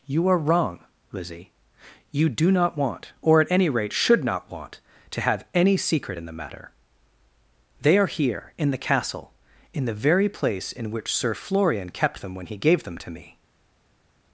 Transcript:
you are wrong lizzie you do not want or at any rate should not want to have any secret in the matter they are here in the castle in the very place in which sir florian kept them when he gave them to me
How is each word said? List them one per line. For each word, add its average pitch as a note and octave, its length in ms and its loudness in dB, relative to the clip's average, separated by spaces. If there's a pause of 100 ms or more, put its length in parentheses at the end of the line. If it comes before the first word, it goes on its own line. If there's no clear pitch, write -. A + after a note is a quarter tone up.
you D#3 220 0
are F#3 100 4
wrong D3+ 420 0 (320)
lizzie F2 400 -10 (600)
you D3+ 160 2
do D#3 240 2
not F3 260 2
want C3 440 -4
or D#3+ 180 6
at D#3 120 2
any F3+ 180 4
rate A2+ 240 0
should A3 300 4
not G2+ 260 -4
want D#2 320 -12 (300)
to - 100 -4
have G#2+ 320 0
any F#3 240 4
secret - 420 -4
in E2 80 -8
the E2 80 -10
matter - 380 -12 (1080)
they E3+ 180 4
are G3 80 2
here A#2+ 500 -2
in C#3+ 140 0
the C3 80 -4
castle - 560 -4 (380)
in C3 140 -2
the A2 80 -2
very E3 340 2
place A2+ 420 -4
in A2 220 -8
which A2+ 200 -6
sir A2+ 220 -2
florian C#3+ 540 -2
kept - 320 -2
them F#2+ 160 -8
when F2+ 100 -8
he G#2 100 -8
gave D3+ 280 2
them F2 140 -10
to - 120 -12
me - 260 -16 (960)